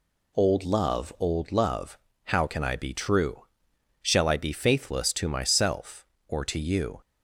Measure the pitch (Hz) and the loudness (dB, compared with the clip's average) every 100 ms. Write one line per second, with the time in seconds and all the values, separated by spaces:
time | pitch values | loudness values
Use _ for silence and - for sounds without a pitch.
0 | _ _ _ - 98 95 90 107 82 60 | _ _ _ 2 4 4 2 2 2 0
1 | - - 87 82 80 98 107 57 50 - | -4 -4 -2 -2 0 0 0 -2 -8 -18
2 | _ _ - 95 76 80 67 64 65 65 | _ _ -2 0 0 -2 -4 -4 -6 -6
3 | - 101 76 - _ _ _ _ _ _ | 2 2 2 -4 _ _ _ _ _ _
4 | - 87 80 76 76 71 117 135 - 65 | 0 2 2 0 -2 0 2 2 0 -4
5 | - - 82 67 64 - 101 - - - | -2 -2 -2 -2 0 2 0 -2 -10 -20
6 | _ _ _ 78 69 78 78 95 65 - | _ _ _ -6 -4 -4 -2 -2 -2 -8
7 | _ _ | _ _